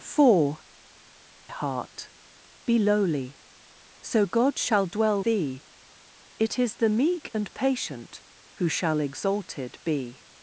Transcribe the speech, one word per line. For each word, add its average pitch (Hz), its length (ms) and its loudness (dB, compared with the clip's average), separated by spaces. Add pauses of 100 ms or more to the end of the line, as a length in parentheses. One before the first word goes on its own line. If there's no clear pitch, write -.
Four, 180 600 4 (840)
Heart, - 640 -8 (560)
be 233 120 2
lowly. 190 640 0 (600)
So 208 240 2
God 240 320 2
shall 202 280 0
dwell 202 380 0
Thee; 160 420 -2 (720)
It 220 220 -2
is 247 160 0
the 226 140 2
meek 294 440 0
and 214 220 -2
patient 220 680 -4 (320)
Who 175 120 0
shall 156 320 0
exalted 151 840 -4
be. 135 420 -4 (160)